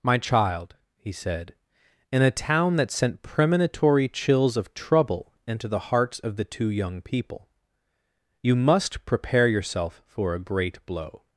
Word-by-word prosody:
"My 125 0 +4
child," 105 -9 0 0.2
he 105 - -10
said, 85 -1 -7 0.6
in 130 0 +2
a 130 -1 +6
town 165 +3 +1
that 140 - +2
sent 125 -1 -1
premonitory 155 -4 +3
chills 130 -1 +2
of 105 -4 -4
trouble 150 - +1
into 115 0 -6
the 105 -1 -4
hearts 125 0 +1
of 115 -3 -6
the 110 - -3
two 110 +2 -3
young 95 -3 -4
people, 125 +2 -7 0.9
"you 125 0 +3
must 155 +10 +2
prepare 120 -2 +3
yourself 95 -6 -3
for 90 -5 -4
a - - -6
great 90 0 -4
blow." 80 -4 -9
120 Hz, 155 wpm, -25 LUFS, 95-135 Hz, 0.9 s, a